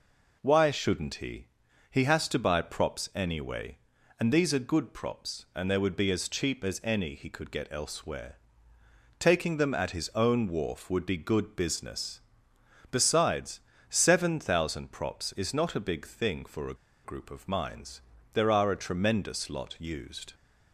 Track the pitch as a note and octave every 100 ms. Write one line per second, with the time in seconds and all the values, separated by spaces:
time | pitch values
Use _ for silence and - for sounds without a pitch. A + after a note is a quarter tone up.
0 | _ _ _ _ B2 D#3 D#3 - - F2+
1 | C#2+ - B1+ A1+ - _ _ _ _ C3+
2 | C3 D#3 - D3 G#2 E2+ - - E2+ -
3 | - - F2+ D#2+ B1+ A#1+ A1+ - _ _
4 | _ _ A#2 D#3 F3 C#3 A#2 D#3+ - -
5 | - - - - - - F#2 G2 G2 F2
6 | G2 F2+ - - C#3 C3 F#2+ F2+ A2+ A2
7 | D#2+ C#2 D#2+ - C#2 D2+ C#2+ D2+ D2 -
8 | - C#2 A#1+ - _ _ - - - -
9 | _ _ E3+ F3 F3 D3+ C#3+ D#2+ F2+ F2
10 | - A2 A#2 A#2+ G#2+ E2 C2+ B1+ - F2+
11 | F2+ F2+ - A2 - - E2+ - A1+ A1
12 | - - _ _ _ _ _ - - B2+
13 | - D#3+ D3 D2+ C#2 - _ _ _ -
14 | - F3 E3+ D#3+ - F2 D#2 - C#2 -
15 | D2 - - - F#2+ C#3 E3 B2+ F#2+ D#2+
16 | - - A2+ D2 C2 - C2+ C2+ _ _
17 | - C#2 - C#2+ - F#2+ C2+ A#1+ - -
18 | - - _ A2+ A2 G#2 G2+ F2 - F2+
19 | G#2 A2 - - - D2 A#1+ - E2 D2+
20 | A#1 - - - _ _ _